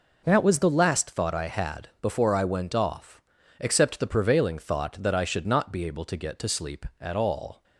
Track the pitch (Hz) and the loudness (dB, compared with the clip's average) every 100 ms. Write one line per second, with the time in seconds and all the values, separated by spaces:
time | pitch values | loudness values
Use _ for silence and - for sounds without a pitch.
0 | _ _ - 202 190 160 185 147 175 139 | _ _ 4 4 6 4 4 4 4 2
1 | - - 82 82 82 104 82 76 - _ | -2 -2 0 0 -4 -4 -4 -6 -14 _
2 | 104 - 113 98 95 92 90 113 98 - | -4 2 2 2 0 -2 -2 0 -2 -4
3 | - - _ _ _ _ 123 - 147 - | -16 -20 _ _ _ _ -2 4 2 2
4 | - 113 98 151 107 80 - 78 73 - | -2 0 4 2 2 -4 -4 -2 -2 -2
5 | 98 92 90 95 82 131 - 92 85 78 | 0 0 0 -2 0 -2 0 -6 -6 -6
6 | 87 85 78 - 110 - 78 71 - _ | -8 -6 -8 -6 -6 -4 -6 -10 -12 _
7 | 87 90 113 69 - - _ | -6 -2 -2 -2 -8 -16 _